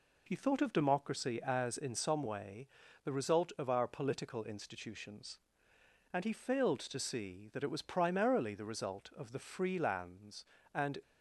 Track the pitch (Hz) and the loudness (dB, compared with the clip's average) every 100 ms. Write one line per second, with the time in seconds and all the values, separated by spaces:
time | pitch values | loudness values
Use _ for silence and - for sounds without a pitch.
0 | _ _ - 180 269 269 277 175 143 139 | _ _ -6 0 2 2 4 4 6 4
1 | - - 131 117 131 127 123 - 143 110 | 2 -4 -2 -2 0 0 0 -2 -4 -2
2 | - 156 123 104 101 101 139 - - - | 0 2 0 -4 -6 -12 -16 -20 -20 -8
3 | - 135 131 165 175 - 131 123 120 - | -2 -2 4 4 4 -2 2 2 2 0
4 | 139 - 147 120 110 104 - - 120 101 | -2 -2 -4 -6 -6 -8 -10 -10 -10 -10
5 | - 104 - - _ _ _ _ - _ | -12 -12 -14 -16 _ _ _ _ -20 _
6 | _ 180 208 214 - 269 240 131 - 131 | _ -2 -2 -4 0 4 4 4 -2 -4
7 | - 127 98 90 107 131 135 151 - 185 | -2 -2 -4 -8 -10 -4 -2 -2 -2 2
8 | 175 185 233 247 113 101 107 110 104 95 | 4 4 4 4 2 -2 -6 -2 -4 -4
9 | - - 117 123 - - 185 185 131 95 | -12 -10 -8 -8 -10 -2 0 2 2 2
10 | 87 92 104 - - - - 156 143 135 | -4 -12 -14 -16 -16 -20 -8 -2 0 -2
11 | _ _ | _ _